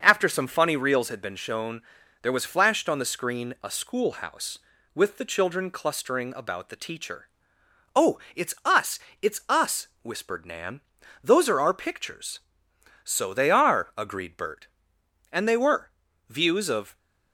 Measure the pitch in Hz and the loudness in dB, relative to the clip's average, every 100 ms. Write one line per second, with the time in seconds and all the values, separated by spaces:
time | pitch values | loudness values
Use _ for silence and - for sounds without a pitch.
0 | 202 208 175 - 131 - 165 147 135 135 | 6 6 2 0 -2 2 2 2 4 2
1 | 117 110 101 98 - 113 113 113 _ - | 2 -6 -8 -10 -6 -4 -4 -8 _ -20
2 | _ _ 123 127 - 175 208 214 - 143 | _ _ -2 -2 -2 4 4 4 -2 -2
3 | 123 - 123 123 120 123 101 - - 247 | -4 -4 -4 -4 -8 -10 -8 -8 -4 -2
4 | 220 - 80 - - - _ _ _ - | -2 -2 -12 -8 -10 -10 _ _ _ 0
5 | 202 - 262 - 185 180 185 - 151 - | 0 0 -4 0 0 0 -6 -4 -4 -4
6 | - 127 123 131 110 90 - - - 165 | -6 -4 -6 -8 -8 -8 -10 -14 -12 -12
7 | - - - _ _ _ _ _ _ 262 | -10 -12 -14 _ _ _ _ _ _ 4
8 | 320 - - 156 175 - - 370 - - | 4 2 -12 -8 -8 -4 2 2 2 -10
9 | - _ 214 - - 294 302 - - _ | -12 _ -2 -2 0 2 2 -2 -8 _
10 | 117 107 - 87 87 82 87 135 _ _ | -10 -10 -8 -10 -8 -10 -10 -12 _ _
11 | - - - 294 277 151 156 185 - - | -20 -10 6 6 6 2 2 0 -6 -8
12 | - - - - _ _ _ _ _ _ | -14 -12 -14 -14 _ _ _ _ _ _
13 | - - 98 101 139 220 285 127 - - | -6 -4 -2 0 4 6 4 2 -2 -8
14 | 104 98 87 - 82 73 - _ _ _ | -6 -6 -8 -8 -8 -8 -20 _ _ _
15 | _ _ _ 170 214 233 277 - - _ | _ _ _ -2 0 2 2 0 -4 _
16 | _ _ _ 120 170 185 185 110 101 _ | _ _ _ 0 2 2 0 -2 -4 _
17 | _ _ _ | _ _ _